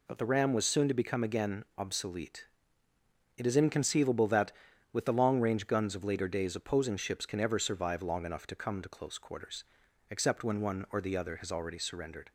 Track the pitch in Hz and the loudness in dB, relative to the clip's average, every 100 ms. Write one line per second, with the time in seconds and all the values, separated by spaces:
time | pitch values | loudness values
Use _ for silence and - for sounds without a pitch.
0 | - 117 117 135 139 117 104 156 143 123 | -12 -6 2 2 4 2 2 2 2 2
1 | 117 123 110 110 104 101 - - 98 - | 0 0 0 0 0 -2 -8 -10 -6 -6
2 | 98 87 76 - - _ _ _ _ _ | -6 -8 -10 -14 -20 _ _ _ _ _
3 | _ _ _ - 123 131 151 151 135 156 | _ _ _ -2 2 4 4 2 2 4
4 | 135 113 107 107 104 - - _ _ 113 | 4 4 6 6 4 -4 -20 _ _ -2
5 | 131 120 127 131 113 110 101 110 107 98 | 2 4 6 6 4 2 2 0 0 -2
6 | 101 98 95 98 92 - - 139 131 98 | -2 -2 0 0 -2 -4 0 0 2 -2
7 | - 95 - 104 110 107 - 95 87 87 | -4 -6 -4 -2 0 0 -2 -2 -2 -2
8 | 87 87 85 80 - - - 101 90 - | -2 -4 -4 -8 -10 -8 -6 -6 -8 -12
9 | 76 - - 78 - - - _ _ _ | -12 -12 -12 -12 -12 -14 -16 _ _ _
10 | _ - 143 120 117 104 104 95 - 104 | _ -2 -2 0 -2 0 -2 -2 -4 -4
11 | 95 92 87 82 90 85 82 85 - 87 | -2 -4 -4 -8 -6 -6 -6 -8 -8 -8
12 | 82 76 - | -10 -12 -14